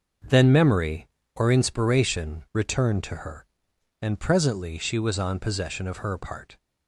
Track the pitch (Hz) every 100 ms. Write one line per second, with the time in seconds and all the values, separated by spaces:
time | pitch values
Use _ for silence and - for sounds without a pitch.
0 | _ _ - 131 131 139 160 95 80 78
1 | - _ _ - 117 127 120 - 113 127
2 | 123 - 78 80 - 110 104 - 123 101
3 | - 82 80 78 _ _ _ _ _ _
4 | 110 104 - 180 147 104 87 82 - 113
5 | 110 95 92 95 110 98 90 - 92 90
6 | 107 92 - - - - _ _